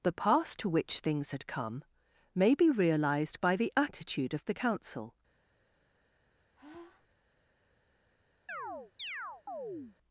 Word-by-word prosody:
The 180 - +3
pass 305 - +3
to 205 - -3
which 165 -2 +1
things 150 -2 -2
had 140 -1 -7
come 125 +1 -6 0.5
may 200 +8 +6
be 330 0 +6
realized 155 - +2
by 180 0 +4
the 230 - -1
attitude 160 - 0
of 150 - -5
the 215 - -2
council. 145 - -4
165 Hz, 95 wpm, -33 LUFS, 145-215 Hz, 0.5 s, may